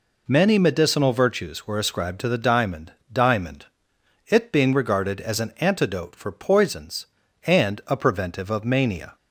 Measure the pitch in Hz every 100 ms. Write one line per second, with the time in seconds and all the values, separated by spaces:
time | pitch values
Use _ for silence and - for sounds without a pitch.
0 | _ _ - 139 202 214 175 143 151 151
1 | 135 120 123 - 87 - - 107 - -
2 | 87 92 120 120 120 120 107 80 80 _
3 | _ 117 123 113 85 73 - _ _ _
4 | _ _ _ 226 226 151 131 135 117 98
5 | 98 98 110 107 110 - 175 190 127 92
6 | 85 - 104 - - 196 202 82 76 -
7 | - _ _ _ - 175 104 104 - 135
8 | 139 98 92 90 92 107 113 131 127 87
9 | 71 _ _